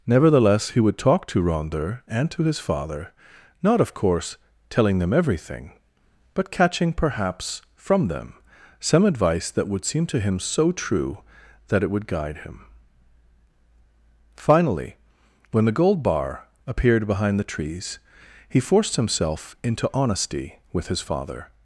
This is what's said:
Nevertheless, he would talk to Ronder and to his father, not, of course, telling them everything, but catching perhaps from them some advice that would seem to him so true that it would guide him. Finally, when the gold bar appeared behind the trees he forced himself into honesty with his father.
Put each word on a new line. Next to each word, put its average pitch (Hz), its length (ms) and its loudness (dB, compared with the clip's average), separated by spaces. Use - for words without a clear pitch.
Nevertheless, 120 640 4
he - 80 2
would 107 180 4
talk 151 300 0
to 92 160 0
Ronder 80 640 -2
and 151 240 -2
to - 120 -4
his 156 160 0
father, 151 540 -6
not, 208 200 2
of 120 120 0
course, 87 440 0
telling 101 280 2
them 90 160 0
everything, 87 600 -2
but - 180 -4
catching 175 420 0
perhaps - 680 -4
from 190 320 0
them 64 260 -8
some 175 260 4
advice 95 460 2
that 95 160 -2
would 98 180 -4
seem 165 220 -2
to 143 120 -2
him 95 200 0
so 160 320 0
true 78 480 -4
that 101 160 2
it 92 80 -2
would 104 160 -4
guide 78 300 -4
him. - 280 -16
Finally, 147 600 2
when 110 140 4
the 113 60 4
gold 170 300 2
bar 76 460 -2
appeared 117 400 2
behind 101 340 0
the 101 120 -4
trees 80 460 -8
he - 120 2
forced 202 360 2
himself 85 680 -2
into 117 300 -2
honesty 117 680 -4
with 87 140 -2
his 90 140 -4
father. 67 500 -8